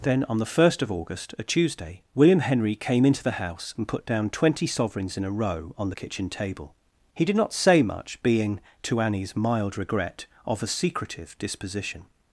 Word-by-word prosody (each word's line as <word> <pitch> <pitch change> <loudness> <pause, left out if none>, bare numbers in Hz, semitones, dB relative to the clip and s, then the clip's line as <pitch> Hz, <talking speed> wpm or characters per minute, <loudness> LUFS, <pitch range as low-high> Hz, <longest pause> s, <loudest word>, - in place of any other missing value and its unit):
Then 135 0 +2
on 110 -1 -1
the 110 - -2
first 165 +4 +5
of 130 -6 -2
August 85 -3 -7
(a - - -7
Tuesday) 150 - -1
William 165 +7 +8
Henry 120 -7 +1
came 125 +4 +2
into 140 -1 +4
the 130 - -2
house 90 -3 -7
and - - -4
put - - -6
down 105 -2 -1
twenty 160 0 +2
sovereigns 105 - -2
in 95 - -3
a 95 - -4
row 95 -6 -4
on 100 -3 -3
the 95 - -7
kitchen 95 -3 -6
table. 95 -8 -7 0.4
He 165 - +3
did 205 - +1
not 220 0 +2
say 180 -5 +7
much, - - -6
being 110 -5 +2 0.2
(to 120 - 0
Annie's 100 -4 -2
mild 105 -2 -1
regret) 100 -3 -4 0.2
of - - -3
a - - -3
secretive - - -3
disposition. 100 0 -6
110 Hz, 195 wpm, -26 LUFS, 95-135 Hz, 0.4 s, William